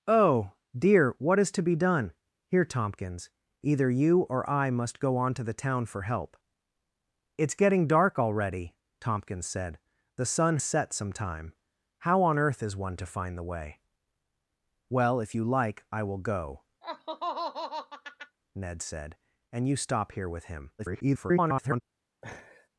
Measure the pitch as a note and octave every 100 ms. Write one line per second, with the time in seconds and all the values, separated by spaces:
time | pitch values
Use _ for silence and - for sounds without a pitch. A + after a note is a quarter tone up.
0 | - A3 F#3+ B2 G2 _ _ B2+ F3+ G3+
1 | C3 - C#3+ G3+ G3 - E3+ E3 F#3 E3+
2 | G2 - _ _ _ F3+ D#3+ C3 G#2 -
3 | F#2 F2 - _ _ _ C#3+ C#3 C3 B2
4 | D#3 F3+ - B2+ - C#3+ C3+ A#2+ A#2+ -
5 | C3+ B2+ B2+ B2+ A2+ G#2+ C#3 B2+ A#2 G2+
6 | F#2+ A2+ D2+ _ _ _ _ _ _ _
7 | _ _ _ - D#3 - G3+ F#3+ D3+ D#3
8 | F#3 - A2+ G#2+ G2+ F#2 F2 _ _ _
9 | - G#2 - F#2 - G2 F2+ D#2+ _ _
10 | _ - B2+ - E3 D#3 - D#3+ A#2+ -
11 | G2+ - G2 D#2+ E2 _ _ _ _ _
12 | E3+ F#3+ F3 D3 D3 B2+ G#2+ G2 F#2+ F2+
13 | F#2 G2+ F2+ F2 F2 E2+ D2+ - _ _
14 | _ _ _ _ _ _ _ _ _ B2+
15 | A#2+ B2+ G#2+ A2+ A2+ C3 A2+ G#2+ _ A2
16 | G#2 G2 F#2 G2 D2+ C2+ _ _ - D4+
17 | - D#4+ F4 C#4+ E4 C#4 D#4 D4+ - C#4+
18 | D4 _ C#4+ _ _ G2 F2+ E2 - D#2+
19 | D2+ - _ _ _ A#2+ B2+ C#3 - A#2
20 | G2+ - F#2 E2+ - D#2+ C#2 - G#2 -
21 | C#3 C#3 - F3 E3 C3+ - B2 _ _
22 | _ _ - - - - _